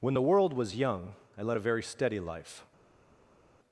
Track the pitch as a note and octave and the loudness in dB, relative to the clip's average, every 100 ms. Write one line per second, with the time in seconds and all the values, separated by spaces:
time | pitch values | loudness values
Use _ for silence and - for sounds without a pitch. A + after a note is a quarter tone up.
0 | B2+ C3+ C3+ G3 F#3+ C3 A2 G#2+ C3 F#2+ | 2 2 4 6 4 2 -2 0 0 0
1 | F#2 G2 - - G#2+ A2+ G#2+ A#2 G#2+ - | -6 -16 -20 -6 -2 0 0 0 -4 -2
2 | B2+ G#2+ E2+ D#2+ - - - _ _ _ | -2 0 -4 -8 -12 -20 -20 _ _ _
3 | _ - _ _ _ _ _ | _ -20 _ _ _ _ _